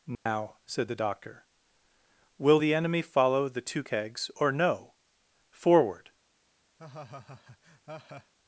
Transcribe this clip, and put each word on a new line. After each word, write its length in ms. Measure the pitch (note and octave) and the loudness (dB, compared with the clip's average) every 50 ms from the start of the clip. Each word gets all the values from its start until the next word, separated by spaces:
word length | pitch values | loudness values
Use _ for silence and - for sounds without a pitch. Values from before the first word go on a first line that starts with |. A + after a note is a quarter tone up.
| _ | _
"Now," 500 | - A#2+ - _ A2+ A2 G#2+ G#2+ - - _ _ | -12 -14 -8 _ -6 -4 -4 -6 -10 -16 _ _
said 240 | - - - A#2+ | -10 -6 -6 -6
the 80 | G#2 A#2+ | -6 -4
doctor, 500 | G#2+ A2 G#2 G2 - - - A2+ - _ _ _ _ _ _ _ _ _ _ _ _ _ _ _ _ _ _ _ | -4 -4 -4 -4 -6 -12 -20 -20 -20 _ _ _ _ _ _ _ _ _ _ _ _ _ _ _ _ _ _ _
"will 200 | - C3 C#3+ D3+ | 0 6 6 6
the 160 | D#3 D3+ D3+ | 6 6 2
enemy 300 | D3+ D#3+ E3 E3 E3+ E3+ | 0 0 0 -2 -2 -2
follow 460 | D#3 - - C#3 C3 C3 C3 C3+ C#3 C3+ | -4 0 2 4 4 4 4 2 0 -2
the 140 | B2 B2 | -6 -8
two 200 | A#2+ - - D3+ | -10 -6 -8 -8
kegs 500 | C3+ - B2 G#2+ G#2+ A2 A#2+ - - - - | -6 -4 -4 -4 -4 -6 -10 -12 -12 -12 -4
or 160 | - D3+ C#3+ | -2 0 0
no? 420 | C3+ D3 F3 F3 A#2 F2+ - - _ _ _ _ _ _ _ _ _ _ _ _ | 2 2 0 0 0 -4 -8 -20 _ _ _ _ _ _ _ _ _ _ _ _
Forward!" 600 | _ - - E3+ F3 E3 C3 G2+ F2 - _ - _ _ _ _ _ _ _ _ _ _ _ _ _ _ E3 D3+ B2+ D#3 C#3+ A2 C3+ C3+ A#2 - C3+ A#2 _ - A2 _ _ E3+ D#3+ C3+ _ - D#3 D3+ - - C#3+ C#3 _ _ _ _ _ | _ -2 4 6 6 6 6 4 -4 -10 _ -20 _ _ _ _ _ _ _ _ _ _ _ _ _ _ -20 -18 -16 -16 -16 -16 -18 -20 -20 -20 -20 -20 _ -20 -20 _ _ _ -20 _ _ -18 -18 -18 -18 -20 -20 -20 _ _ _ _ _